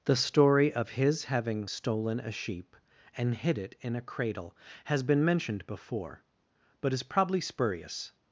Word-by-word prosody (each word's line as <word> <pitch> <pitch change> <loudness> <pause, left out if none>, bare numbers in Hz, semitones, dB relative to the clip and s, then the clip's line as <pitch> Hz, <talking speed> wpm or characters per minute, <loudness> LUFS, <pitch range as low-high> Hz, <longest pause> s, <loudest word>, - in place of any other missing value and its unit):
The 140 - +5
story 140 +2 +6
of 120 -1 -2
his 145 +5 +2
having 115 -5 -2
stolen 110 +3 -2
a 115 - -7
sheep, 95 -4 -8 0.4
and 120 0 0
hid 160 +8 0
it 95 0 -8
in 120 -1 -4
a 120 - -5
cradle, 110 -8 -5 0.3
has 145 -2 0
been 145 +3 +4
mentioned 160 - +1
before, - - -8 0.6
but 135 -1 +1
is 130 - -1
probably 190 +3 +2
spurious. 110 - -3
125 Hz, 160 wpm, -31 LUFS, 110-145 Hz, 0.6 s, story